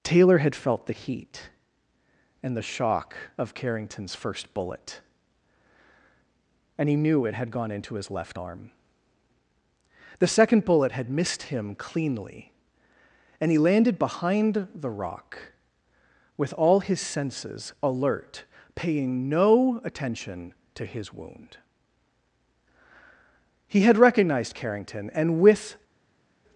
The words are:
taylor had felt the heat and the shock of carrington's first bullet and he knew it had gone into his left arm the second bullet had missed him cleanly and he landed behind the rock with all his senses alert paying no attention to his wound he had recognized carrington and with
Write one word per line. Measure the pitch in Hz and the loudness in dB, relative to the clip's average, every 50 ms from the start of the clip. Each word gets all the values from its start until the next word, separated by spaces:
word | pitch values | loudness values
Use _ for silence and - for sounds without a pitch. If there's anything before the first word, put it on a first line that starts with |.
| _ | _
taylor | - 160 175 185 180 185 160 | 4 6 8 8 8 8 6
had | 143 147 - | 4 2 -2
felt | - - 135 117 - - | -2 -2 -2 -2 -2 -4
the | - 113 | -10 -10
heat | - - - 127 131 - _ - - - - _ _ _ _ _ _ _ _ _ _ _ _ _ _ _ _ _ _ | -8 -8 -8 -8 -8 -10 _ -20 -20 -20 -20 _ _ _ _ _ _ _ _ _ _ _ _ _ _ _ _ _ _
and | - 135 120 | -8 -6 -4
the | 113 | -4
shock | 101 - - - 127 113 101 85 - _ - - - - _ | -6 -8 -4 -2 0 0 0 0 -2 _ -16 -18 -18 -16 _
of | - 127 107 - | -8 -8 -8 -6
carrington's | - - 123 113 110 107 101 - - 101 87 - | -6 -4 -4 -4 -4 -6 -10 -12 -12 -12 -12 -12
first | - - 107 92 - - _ _ | -8 -8 -8 -8 -8 -12 _ _
bullet | 104 92 90 - - _ - - - _ _ _ _ _ _ _ _ _ _ _ _ _ _ _ _ _ _ _ _ _ _ _ _ _ _ _ _ _ _ _ _ _ _ _ | -6 -6 -6 -8 -12 _ -18 -18 -18 _ _ _ _ _ _ _ _ _ _ _ _ _ _ _ _ _ _ _ _ _ _ _ _ _ _ _ _ _ _ _ _ _ _ _
and | - 147 147 | -4 0 0
he | 147 | 2
knew | 147 151 156 160 143 120 | 2 2 2 2 2 0
it | 107 98 | 0 -4
had | 120 127 117 | -4 -8 -6
gone | 110 127 113 110 | -6 -6 -6 -4
into | 104 101 98 - 117 | -6 -8 -8 -8 -10
his | 101 95 - | -10 -8 -8
left | 98 92 85 - - | -8 -8 -8 -8 -12
arm | 92 90 87 87 101 98 101 _ _ _ _ _ _ _ _ _ _ _ _ _ _ _ _ _ _ _ _ _ _ _ _ _ _ - - - _ | -12 -12 -12 -14 -16 -18 -20 _ _ _ _ _ _ _ _ _ _ _ _ _ _ _ _ _ _ _ _ _ _ _ _ _ _ -20 -20 -2 _
the | 185 | 0
second | 175 - - 220 220 240 214 - | 2 6 4 6 6 6 4 4
bullet | - 175 156 135 123 | 4 4 4 4 2
had | - 123 123 117 | -2 -6 -6 -4
missed | 135 156 175 - - - - | -2 -2 -2 -2 -4 -8 -8
him | - 143 120 107 104 101 | -6 -6 -6 -6 -6 -10
cleanly | - - - - 165 160 151 127 107 95 - - - - _ _ _ _ _ _ _ _ _ _ _ _ _ _ _ _ _ _ _ | -12 -14 -8 -6 -4 -2 -2 -4 -4 -8 -12 -16 -18 -20 _ _ _ _ _ _ _ _ _ _ _ _ _ _ _ _ _ _ _
and | 156 165 | 0 2
he | 165 | 4
landed | 151 151 175 196 220 226 247 190 | 4 4 6 6 6 4 4 2
behind | - 175 156 - - 175 175 196 214 214 220 196 208 190 - - | 0 -2 -4 -2 -4 -2 0 0 2 2 0 0 -2 -6 -6 -10
the | 151 143 127 | -10 -8 -8
rock | 107 101 95 85 - - _ _ - - - - _ _ _ _ _ _ _ _ _ _ _ _ _ _ _ _ _ | -6 -6 -6 -8 -8 -12 _ _ -20 -18 -18 -20 _ _ _ _ _ _ _ _ _ _ _ _ _ _ _ _ _
with | - 143 131 - | -6 -6 -4 -2
all | - 160 165 190 196 | 2 4 4 4 4
his | - - 185 - | 2 -2 -4 -4
senses | - - - 156 143 135 - - - 107 107 107 - - - _ | -4 -6 -6 -6 -6 -6 -8 -10 -12 -12 -12 -12 -14 -16 -10 _
alert | - 139 127 127 131 139 110 - - _ - - - _ _ - - _ _ | -2 -2 0 0 0 0 0 -2 -6 _ -20 -20 -20 _ _ -20 -20 _ _
paying | - - 175 156 147 135 127 127 127 127 135 | -8 -4 -2 -2 -2 -2 -2 -2 -2 -2 -2
no | 147 165 190 214 220 247 262 262 240 226 - | 2 2 6 6 6 6 6 2 0 -2 -8
attention | 180 - - 143 123 117 - - 110 92 90 87 87 - _ _ _ _ | -12 -8 -6 -6 -6 -6 -8 -10 -12 -12 -12 -12 -14 -18 _ _ _ _
to | - 113 | -12 -12
his | 98 - 117 101 - | -10 -10 -12 -12 -12
wound | - - 85 - - - - _ - - _ _ _ _ _ _ _ _ _ _ _ _ _ _ _ _ _ _ _ _ _ _ _ _ _ _ - - - - - _ _ _ _ _ _ _ _ _ _ _ | -14 -16 -16 -16 -18 -20 -20 _ -20 -20 _ _ _ _ _ _ _ _ _ _ _ _ _ _ _ _ _ _ _ _ _ _ _ _ _ _ -20 -20 -20 -20 -20 _ _ _ _ _ _ _ _ _ _ _
he | - 202 | 2 4
had | 190 240 226 208 | 6 6 8 8
recognized | 247 247 226 220 196 170 143 127 110 - - | 8 6 6 4 2 2 2 -2 -4 -6 -10
carrington | - - 113 104 104 92 - - 107 101 107 - | -8 -6 -6 -6 -6 -8 -10 -10 -10 -10 -6 -4
and | 156 160 165 165 160 | -2 0 0 2 6
with | 180 208 214 - - - - - _ _ _ _ _ _ _ _ _ _ _ _ _ _ _ | 6 6 6 6 -2 -16 -18 -20 _ _ _ _ _ _ _ _ _ _ _ _ _ _ _